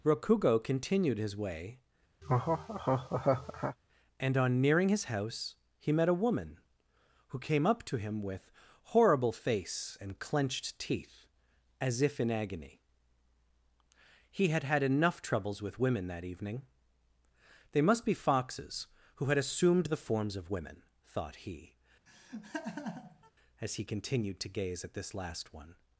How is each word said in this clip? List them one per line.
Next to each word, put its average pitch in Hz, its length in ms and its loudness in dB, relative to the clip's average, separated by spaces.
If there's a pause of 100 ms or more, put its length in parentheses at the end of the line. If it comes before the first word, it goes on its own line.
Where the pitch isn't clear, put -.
Rokugo 151 600 4
continued 135 560 2
his 104 180 -4
way, 98 400 -6 (2500)
and 131 200 0
on 127 220 4
nearing 160 280 4
his 208 160 0
house 110 500 -6 (240)
he 147 140 0
met 165 160 4
a 175 120 2
woman, 107 380 -2 (720)
who 131 100 -8
came 147 280 2
up 233 180 2
to 139 120 -4
him 107 260 -4
with 95 280 -8 (380)
horrible 147 440 6
face - 680 -4
and 98 180 -10
clenched - 600 -2
teeth, - 480 -6 (520)
as 127 220 -2
if 143 180 2
in 117 120 0
agony. 95 500 -6 (1500)
He 196 180 2
had 156 140 2
had 139 200 2
enough 143 380 4
troubles 101 400 -2
with 101 180 -6
women 117 280 0
that 87 180 -6
evening. 104 380 -8 (1080)
They 147 100 4
must 226 220 4
be 196 100 2
foxes - 720 -2 (300)
who 131 100 -2
had 143 100 4
assumed 175 500 2
the 156 160 -4
forms 107 340 -2
of 87 140 -8
women, 76 320 -6 (220)
thought 78 300 -8
he, 78 400 -14 (1900)
as 110 140 -8
he 110 100 -6
continued 104 540 -4
to - 100 -10
gaze 95 340 -6
at 90 120 -14
this - 180 -8
last 90 400 -8
one. 80 220 -16 (240)